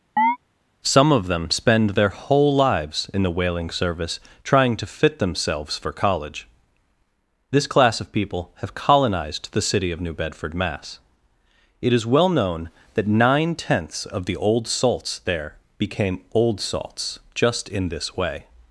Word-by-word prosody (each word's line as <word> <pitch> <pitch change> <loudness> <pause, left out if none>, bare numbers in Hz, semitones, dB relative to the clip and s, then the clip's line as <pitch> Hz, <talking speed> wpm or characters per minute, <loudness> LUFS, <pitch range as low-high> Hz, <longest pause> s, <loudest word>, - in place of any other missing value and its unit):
Some 140 +2 +6
of 100 -10 +2
them 85 -2 -2
spend 110 +4 +4
their 100 +1 +3
whole 140 +5 +2
lives 125 - +1
in 100 -1 0
the 90 - 0
whaling 85 -1 -2
service 85 -1 -3 0.2
trying 130 -4 +4
to 110 - -6
fit 155 +6 +1
themselves 80 -6 -2
for - - -7
college. - - -3 1.0
This 140 +1 +3
class 115 -2 +4
of - - -11
people 90 -4 -4
have - - -10
colonized 100 - +2
the - - 0
City 95 -4 0
of 85 - -7
New 85 -2 -5
Bedford, 80 +1 -7
Mass. 90 -5 -5 0.8
It 125 0 +1
is 115 -2 +2
well 145 +9 +5
known 90 - -1 0.3
that 105 -2 0
nine 135 +10 +4
tenths 115 - -3
of 95 -2 -7
the - - -3
old 115 +2 +1
salts 115 - 0
there - - -5 0.2
became 100 -2 -3
old 115 -3 +2
salts - - -5
just 120 0 0
in 95 -3 -4
this 85 - -6
way. - - -4
105 Hz, 155 wpm, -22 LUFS, 90-125 Hz, 1.0 s, Some